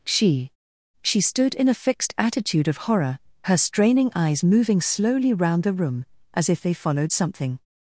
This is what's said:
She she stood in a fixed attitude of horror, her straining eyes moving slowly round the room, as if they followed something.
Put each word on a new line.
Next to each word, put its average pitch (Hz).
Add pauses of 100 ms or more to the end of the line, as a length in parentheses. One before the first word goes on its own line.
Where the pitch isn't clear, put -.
She 139 (520)
she -
stood 254
in 262
a 254
fixed -
attitude 208
of 151
horror, 147 (260)
her 185
straining 240
eyes 156
moving 214
slowly 254
round 170
the 196
room, 135 (280)
as 160
if 175
they 175
followed 151
something. 143 (240)